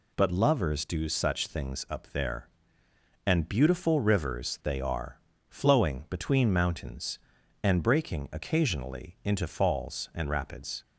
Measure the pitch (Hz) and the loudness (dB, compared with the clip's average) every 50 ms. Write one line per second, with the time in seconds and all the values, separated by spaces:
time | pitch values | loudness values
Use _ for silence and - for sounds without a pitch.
0 | _ _ _ - 98 92 87 90 107 127 127 123 95 78 76 73 - - - 78 | _ _ _ 2 2 2 4 2 4 4 4 2 2 0 0 -2 -2 -4 -2 -2
1 | 80 76 - - - 76 69 - - - - 78 69 67 67 - - _ 76 - | -2 -2 -2 0 0 0 0 -2 -6 -4 -4 -4 -4 -4 -6 -8 -6 _ -8 -8
2 | - - - 73 67 60 58 62 - _ _ _ _ _ _ _ _ _ _ _ | -8 -6 -4 -2 -2 -2 -4 -6 -10 _ _ _ _ _ _ _ _ _ _ _
3 | _ _ _ _ _ 98 92 87 82 - 95 110 143 160 180 170 - 160 160 147 | _ _ _ _ _ 2 2 2 2 0 2 4 4 4 4 2 0 0 0 2
4 | 110 104 107 92 67 67 62 60 60 - - - - 76 69 67 65 65 64 60 | 4 4 4 4 2 -2 -4 -4 -6 -8 -10 -6 -4 -4 -2 -2 -2 -2 -2 -4
5 | 60 60 - _ _ _ _ _ _ _ - - - 139 143 127 98 76 67 65 | -6 -10 -14 _ _ _ _ _ _ _ -12 0 4 4 6 6 4 2 0 -4
6 | 71 _ - 87 - - 139 135 127 110 95 87 87 87 82 - - 60 58 - | -6 _ -8 -6 -2 0 2 2 4 4 4 4 2 2 0 -4 -8 -10 -10 -10
7 | - - - - _ _ _ _ _ _ _ _ - 101 92 90 76 113 131 160 | -10 -10 -10 -12 _ _ _ _ _ _ _ _ 2 2 2 4 4 2 2 2
8 | 151 - - 76 69 - - - - - - 160 165 117 95 69 64 65 65 65 | 0 -2 -4 -6 -4 -6 -8 -10 -4 -2 0 0 2 0 0 -4 -4 -6 -8 -8
9 | - - - _ _ 101 104 - 87 82 - - 98 90 76 67 64 65 - - | -10 -14 -18 _ _ -2 -2 -2 -2 -6 0 0 2 2 2 0 -4 -8 -10 -10
10 | - - - 82 78 73 76 71 67 - - 64 71 - - - _ _ _ | -12 -10 -6 -4 -2 -2 -2 -2 -4 -6 -12 -14 -12 -12 -12 -12 _ _ _